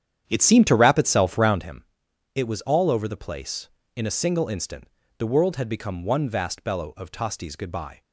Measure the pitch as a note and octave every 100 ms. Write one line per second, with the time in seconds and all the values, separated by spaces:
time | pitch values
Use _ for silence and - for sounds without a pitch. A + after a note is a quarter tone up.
0 | _ _ _ A2+ - A#3+ - A#2 A#2+ D3+
1 | - A2 F#2 - A2 G2 E2 D2 _ _
2 | _ _ _ C3+ A#2 G#2+ - D#3 F#3 A#2
3 | G#2 G#2 - D2 C2+ - - _ _ -
4 | A2 - F3 F3 D3 G2 - C2+ - _
5 | _ _ A2+ C#3 F#3 C#3 A#2 A2 G#2 F2+
6 | F2+ C#3 C#3 G#2 F2 - - F#2+ D#2 -
7 | - - A2+ - D#2+ C#2 F#2+ E2+ D2 D2
8 | _